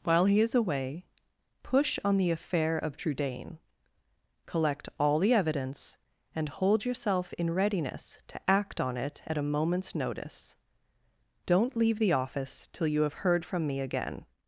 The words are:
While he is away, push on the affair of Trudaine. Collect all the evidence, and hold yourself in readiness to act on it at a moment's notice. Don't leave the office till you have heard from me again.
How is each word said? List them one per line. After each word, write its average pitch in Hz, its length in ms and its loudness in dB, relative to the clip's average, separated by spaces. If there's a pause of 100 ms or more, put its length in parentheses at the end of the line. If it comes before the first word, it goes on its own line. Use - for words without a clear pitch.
While 170 220 4
he 202 160 6
is 226 140 2
away, 156 500 0 (580)
push - 400 2
on 202 140 4
the 180 140 2
affair 160 460 0
of 151 200 -4
Trudaine. 143 600 -4 (880)
Collect 156 440 0 (100)
all 147 200 4
the 208 140 4
evidence, 147 640 -2 (380)
and 156 140 -2
hold 208 360 0
yourself 202 480 -2
in 170 180 -2
readiness 180 760 -2
to - 220 -12
act 196 320 0
on 127 160 -2
it 127 320 -4
at 151 80 -2
a 147 60 0
moment's 160 520 0
notice. - 600 -6 (880)
Don't 202 300 2
leave 226 240 2
the 208 140 4
office 135 580 -4
till - 160 -2
you 151 140 2
have 151 240 -2
heard 175 200 2
from 170 220 -2
me 135 140 -2
again. 131 440 -4 (220)